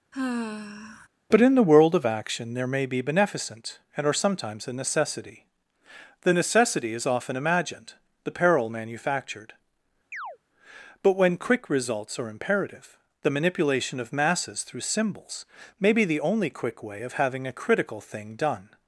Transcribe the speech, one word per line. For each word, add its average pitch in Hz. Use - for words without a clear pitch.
But 214
in 262
the 247
world 160
of 143
action 113
there 127
may 135
be 127
beneficent, 147
and 147
are 147
sometimes 123
a 123
necessity. 131
The 180
necessity 139
is 117
often 127
imagined, 165
the -
peril 156
manufactured. 113
But 190
when 180
quick -
results 120
are 117
imperative, 160
the 151
manipulation 143
of 120
masses 143
through -
symbols -
may 202
be 220
the 151
only 175
quick -
way 104
of 123
having 131
a 127
critical 175
thing 107
done. 110